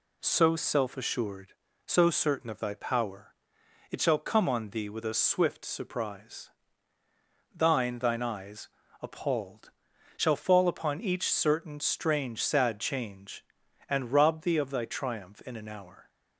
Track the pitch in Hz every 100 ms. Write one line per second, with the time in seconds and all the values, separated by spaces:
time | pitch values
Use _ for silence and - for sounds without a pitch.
0 | _ _ - - 160 165 - 147 131 -
1 | - - 107 98 95 _ _ _ - -
2 | 170 - 156 139 117 107 104 104 - 127
3 | 107 95 - _ _ _ _ _ _ -
4 | - 156 - 226 170 120 107 110 104 107
5 | 110 110 - - 165 - - - 127 123
6 | 110 101 110 - - _ _ _ _ _
7 | _ _ _ _ _ 165 165 147 123 123
8 | 120 117 120 101 98 107 - _ _ _
9 | - - 147 123 95 98 - _ _ _
10 | _ - 165 143 - 180 180 - 156 147
11 | 208 180 - - 156 156 160 147 - -
12 | 165 151 131 113 - 147 123 104 - 135
13 | 113 98 98 - _ _ _ _ - 139
14 | 120 143 151 160 175 160 135 131 117 -
15 | 131 113 92 104 - 117 107 107 92 90
16 | _ _ _